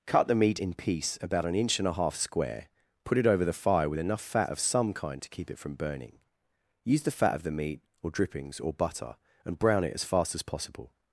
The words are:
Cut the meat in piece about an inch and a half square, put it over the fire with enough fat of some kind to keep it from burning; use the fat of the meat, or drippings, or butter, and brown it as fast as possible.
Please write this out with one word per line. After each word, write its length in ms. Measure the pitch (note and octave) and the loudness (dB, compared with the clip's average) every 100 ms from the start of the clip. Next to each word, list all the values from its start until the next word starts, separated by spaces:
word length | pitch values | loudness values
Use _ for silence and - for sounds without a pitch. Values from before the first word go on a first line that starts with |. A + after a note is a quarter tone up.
Cut 220 | - D#3 D3 | 4 2 4
the 80 | |
meat 260 | A#2 G#2+ G2+ | 6 4 4
in 160 | F#2+ | -4
piece 440 | E2+ - E2+ - - | -2 -2 -2 -4 -6
about 240 | E2+ F2+ | -2 0
an 100 | E2+ | 0
inch 240 | F#2 A#2 - | 0 0 0
and 100 | F#2+ | 0
a 40 | |
half 240 | E2+ E2+ | 0 -2
square, 540 | - - E2 C2+ A1 - _ _ _ | 0 -4 -2 -2 -4 -12 _ _ _
put 140 | - - | -2 4
it 80 | A#2 | 6
over 180 | G2 | 6
the 80 | E2+ | 4
fire 360 | D#2+ G2+ F2+ D2+ | 2 2 4 4
with 120 | D2+ | 0
enough 240 | F2 G#2+ | -2 -4
fat 280 | - A2+ G2 | 0 0 0
of 100 | - | -2
some 340 | - B2+ A2 | 0 2 0
kind 280 | F#2+ D#2 C2+ | -2 -6 -8
to 80 | - | -10
keep 220 | - F2 | -10 -10
it 60 | - | -8
from 180 | D2+ C#2+ | -10 -4
burning; 440 | D#2 C#2 A1+ - _ _ _ _ _ _ | -4 -4 -10 -18 _ _ _ _ _ _
use 200 | A2+ D3 | 0 2
the 80 | D3 | 2
fat 240 | - G#2+ D2+ | 2 2 2
of 80 | |
the 80 | E2 | -2
meat, 300 | D2+ D2+ C#2 _ _ | -2 -4 -6 _ _
or 80 | E2+ | -6
drippings, 500 | D#2 F#2+ C#2+ C#2 - | -2 -2 -2 -10 -6
or 140 | C#2 | -6
butter, 420 | D#2 E2 - A#1+ A1 _ _ - | -2 -2 -2 -12 -14 _ _ -10
and 140 | E2+ | 2
brown 240 | A2 G#2 | 4 4
it 100 | F2 | 2
as 100 | - | -4
fast 300 | - F#2 E2 | 0 2 2
as 80 | E2 | -4
possible. 520 | - D#2+ - - A#1+ _ _ | -6 -8 -8 -12 -16 _ _